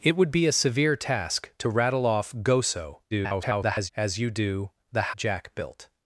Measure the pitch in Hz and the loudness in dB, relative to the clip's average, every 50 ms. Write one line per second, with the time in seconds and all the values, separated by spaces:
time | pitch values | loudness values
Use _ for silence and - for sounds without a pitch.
0 | - 156 165 180 185 156 131 170 170 156 - - - 135 117 135 147 156 147 - | 2 2 4 4 2 2 4 2 2 4 2 2 0 2 2 2 2 2 0 -2
1 | - - 131 107 90 - - - - - _ _ - 120 104 117 117 127 127 131 | -2 -4 -2 -2 -2 -4 -4 -6 -6 -10 _ _ -4 0 2 2 2 2 2 2
2 | 123 117 113 107 101 - - 117 101 131 127 127 120 - - 90 80 73 73 - | 2 2 2 2 0 -2 -6 -2 2 4 4 4 4 0 -2 -4 -8 -10 -14 -18
3 | _ _ 107 104 98 101 101 95 92 - 107 104 98 107 98 - 98 92 _ - | _ _ -2 0 0 0 0 -2 0 0 -2 0 0 0 0 0 -4 -4 _ -4
4 | 107 104 90 110 120 117 104 110 107 101 98 98 101 101 _ _ _ _ - 113 | -2 -2 -2 -2 -4 -2 -2 -2 -2 0 -2 -2 -6 -8 _ _ _ _ -4 -2
5 | 101 - - 101 - 110 98 87 - - _ - 85 65 - - - _ _ _ | -2 -2 -6 -4 -4 -2 -2 -4 -6 -10 _ -10 -10 -10 -12 -20 -20 _ _ _
6 | _ | _